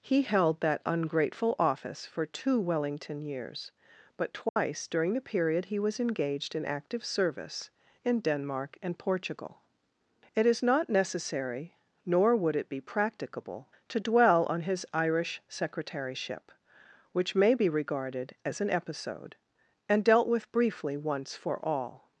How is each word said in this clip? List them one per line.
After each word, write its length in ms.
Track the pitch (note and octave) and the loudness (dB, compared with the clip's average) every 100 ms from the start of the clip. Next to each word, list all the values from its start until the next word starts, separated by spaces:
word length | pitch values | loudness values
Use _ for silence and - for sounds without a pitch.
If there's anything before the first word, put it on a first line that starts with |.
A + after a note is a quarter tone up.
He 220 | - C4+ | 2 2
held 360 | B3+ G3+ E3 D#3+ | 4 4 4 2
that 220 | D#3+ D3 | 0 0
ungrateful 720 | - E3 D#3+ E3 D3+ - A3+ - | 0 0 0 2 0 0 -2 2
office 480 | E3 C3 - - - | 2 2 -6 -10 -10
for 180 | - | -6
two 340 | D#3 - C4+ B3 | -6 -4 0 0
WELLINGTON 640 | F3 D#3+ D3 D3 - D3 | 2 0 0 -4 -8 -8
years, 500 | D3 C3+ A2 - - _ _ - - - | -6 -6 -8 -12 -16 _ _ -20 -20 -6
but 160 | E3+ | -6
twice 540 | - - G#3+ C#3 - - | -4 -2 0 0 -4 -4
during 260 | E3 E3+ | 0 0
the 80 | B3 | 0
period 440 | - G3 D#3+ E3 | -2 0 2 0
he 120 | F3+ G#3 | -2 -2
was 220 | G#3 G#3+ | -2 0
engaged 560 | A#3+ A3 C#3+ C#3+ - | -2 0 -2 -2 -4
in 100 | D#3+ | -4
active 400 | D3+ C#3+ _ A#3 | -2 -4 _ -8
service 640 | - - F3+ C3+ D#2+ - - _ _ _ | -4 0 0 -2 -10 -12 -14 _ _ _
in 160 | A#3+ A#3+ | -2 0
Denmark 580 | D#3+ C#3+ C#3 C3+ C#3 - | 0 0 -2 -4 -6 -8
and 160 | F3+ F3 | -8 -4
Portugal 640 | - F#3 - D#3 - - _ _ _ _ _ _ _ | -2 -2 -4 -8 -10 -14 _ _ _ _ _ _ _
It 140 | - A3+ | 2 2
is 160 | A#3 | 4
not 260 | B3 C#4 E4 | 4 2 4
necessary, 840 | G3 F#3 F3 - C#3+ C3 B2 E3+ _ _ _ | 2 2 -4 -4 -4 -4 -6 -10 _ _ _
nor 320 | F3+ F3 G#3+ | 0 4 4
would 200 | A#3+ E3 | 4 2
it 120 | D3 - | 0 -4
be 140 | C3+ | -8
practicable, 880 | - G#3 G#3+ - C3+ B2 G#2+ F#2+ - _ _ | -4 -2 -2 -2 -8 -8 -10 -12 -12 _ _
to 100 | A#3 | -4
dwell 460 | G#3 A#3 A#3 E3+ | 2 6 8 6
on 160 | - E3+ | 4 -2
his 260 | E3+ F#3 - | -2 -4 -2
Irish 480 | D#3+ D#3+ E3 E3+ - _ | -2 0 0 -2 -8 _
secretaryship, 1040 | - D#3+ - D3+ D3+ C3 C3 - F#2+ _ - _ - - - _ | -6 -6 -4 -8 -6 -6 -8 -8 -10 _ -20 _ -20 -20 -20 _
which 240 | F3 F3+ | -2 0
may 180 | F#3+ G3+ | 4 4
be 160 | B3 F#3+ | 6 2
regarded 640 | D3+ D3 C#3+ C3 C3 C3 - | 2 -2 -4 -4 -6 -8 -6
as 160 | D3 - | -8 -4
an 120 | G3+ | 0
episode, 640 | F3 - D3+ - F#2 - - _ _ _ _ - | -2 -2 -10 -8 -10 -14 -18 _ _ _ _ 0
and 160 | G#3+ | 2
dealt 240 | G#3+ A3+ A#3 | 6 6 6
with 240 | A#3 - | 0 0
briefly 460 | A#3 A#3 - D3 C#3+ | 2 2 0 -4 -4
once 380 | D3+ C#3 C3+ | -2 -4 -6
for 280 | - E3+ - | -8 -6 -4
all. 460 | D#3+ C#3+ A#2+ C3 _ _ | -2 -2 -4 -10 _ _